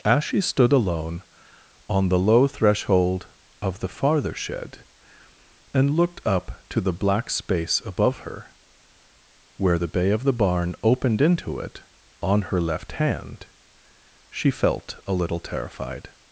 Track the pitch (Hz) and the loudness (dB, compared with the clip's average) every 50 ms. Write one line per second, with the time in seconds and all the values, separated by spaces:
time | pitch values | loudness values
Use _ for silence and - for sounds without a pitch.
0 | - 104 117 143 - - - 214 185 - - - 123 120 143 135 107 92 85 80 | 2 2 2 2 0 0 -2 -2 -2 0 2 4 4 4 4 2 2 0 -2 -2
1 | 80 82 82 87 - _ _ _ - - - - - _ _ _ _ - 98 95 | -4 -4 -6 -8 -10 _ _ _ -20 -20 -20 -20 -20 _ _ _ _ -2 0 0
2 | 98 90 90 90 92 104 110 120 135 135 - - 117 104 104 - - - 98 92 | 2 2 2 2 4 4 6 6 4 2 2 2 4 4 4 2 0 2 2 4
3 | 90 90 92 92 - - _ _ _ _ _ _ - 95 90 - - 92 - - | 4 2 0 -4 -6 -12 _ _ _ _ _ _ -6 -6 -4 -4 -8 -8 -4 -2
4 | - 143 160 151 113 87 - - - - - - - - - - - _ _ _ | 0 2 2 2 -2 -2 -6 -6 -8 -8 -8 -8 -8 -10 -14 -18 -20 _ _ _
5 | _ - - - - - _ _ _ _ _ _ _ _ - 135 135 139 147 160 | _ -20 -20 -20 -20 -20 _ _ _ _ _ _ _ _ 0 2 2 2 2 2
6 | 175 175 - - _ - 95 90 - - - - _ _ - 110 90 95 85 90 | 0 0 -2 -4 _ 0 0 0 -2 -4 -12 -12 _ _ -4 0 0 0 -2 0
7 | 101 98 98 110 - - - - - - 98 85 82 - - - - 104 92 - | 0 2 2 0 -2 -4 -8 -8 -2 -2 -2 -2 0 -2 -4 -4 -4 -6 -2 2
8 | 104 120 127 - - - 101 98 - - _ _ _ _ _ _ _ _ _ _ | 2 2 0 -2 -10 -12 -12 -12 -14 -18 _ _ _ _ _ _ _ _ _ _
9 | _ _ _ _ _ _ _ _ _ _ _ - 98 90 87 82 87 78 - 92 | _ _ _ _ _ _ _ _ _ _ _ 0 2 2 2 2 0 -2 0 0
10 | 90 98 104 113 127 143 127 120 110 92 90 87 87 87 87 - - 113 127 127 | 2 2 0 2 0 -2 0 2 2 2 2 0 0 -2 -4 0 2 2 2 2
11 | - 123 110 104 139 170 180 175 - - 71 60 - - _ - - _ _ _ | 2 0 2 2 4 2 2 2 0 -6 -6 -6 -8 -10 _ -16 -20 _ _ _
12 | _ _ _ _ - 92 101 104 92 - 101 90 85 82 78 82 - - - - | _ _ _ _ 0 2 2 2 0 0 0 0 0 0 -2 -4 -6 -12 -4 -2
13 | 151 147 95 73 - 82 87 - - - _ _ _ _ _ _ _ _ _ _ | -2 -2 -2 -4 -6 -12 -16 -16 -18 -20 _ _ _ _ _ _ _ _ _ _
14 | _ _ _ _ _ _ - - - 143 - - - 90 65 53 - - - - | _ _ _ _ _ _ -12 -2 -2 -2 0 2 0 0 0 -2 -6 -14 -18 -14
15 | - - 95 90 87 82 85 85 - - - 65 60 - - - - 64 64 67 | -6 -4 -2 -2 0 -2 -4 -6 -6 -6 -8 -6 -8 -8 -8 -10 -8 -8 -8 -12
16 | - - - _ _ _ | -12 -16 -20 _ _ _